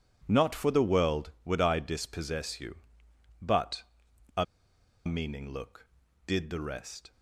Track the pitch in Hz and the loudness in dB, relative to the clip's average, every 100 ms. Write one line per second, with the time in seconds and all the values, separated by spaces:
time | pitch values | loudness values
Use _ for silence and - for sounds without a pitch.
0 | _ _ - 113 156 - 147 143 110 92 | _ _ 2 4 4 2 2 4 6 6
1 | 82 76 73 - - 87 87 80 73 80 | 4 2 -4 -14 -4 2 4 2 -2 -6
2 | - - 73 78 - - 60 - _ _ | -6 -8 -6 -6 -6 -10 -12 -14 _ _
3 | _ _ _ - 92 98 - - - _ | _ _ _ -12 0 0 0 -12 -14 _
4 | _ _ _ - 90 _ _ _ _ _ | _ _ _ -4 -4 _ _ _ _ _
5 | 85 82 78 71 69 67 62 - _ _ | -6 -4 -4 -8 -8 -10 -10 -18 _ _
6 | _ _ - 95 78 82 73 64 - - | _ _ -4 -2 -2 -6 -6 -8 -12 -18
7 | - _ | -20 _